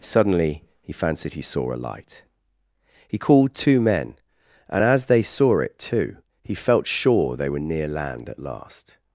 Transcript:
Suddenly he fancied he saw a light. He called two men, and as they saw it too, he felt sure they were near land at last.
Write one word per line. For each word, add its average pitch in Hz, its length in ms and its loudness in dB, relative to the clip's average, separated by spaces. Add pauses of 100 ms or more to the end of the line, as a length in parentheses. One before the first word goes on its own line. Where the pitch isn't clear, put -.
Suddenly 87 600 2 (180)
he - 100 -16
fancied 80 420 -4
he 73 80 -8
saw 62 320 -4
a 60 40 -6
light. 55 480 -12 (800)
He 107 100 -6
called 135 360 4
two 135 260 2
men, 90 360 0 (520)
and 98 160 0
as 127 260 2
they 117 160 4
saw 120 360 2
it - 180 -4
too, 101 400 -4 (260)
he 104 100 -8
felt - 340 0
sure 87 480 2
they 69 140 -4
were 71 100 -4
near 78 280 -4
land 71 420 -6
at - 120 -14
last. - 580 -14 (160)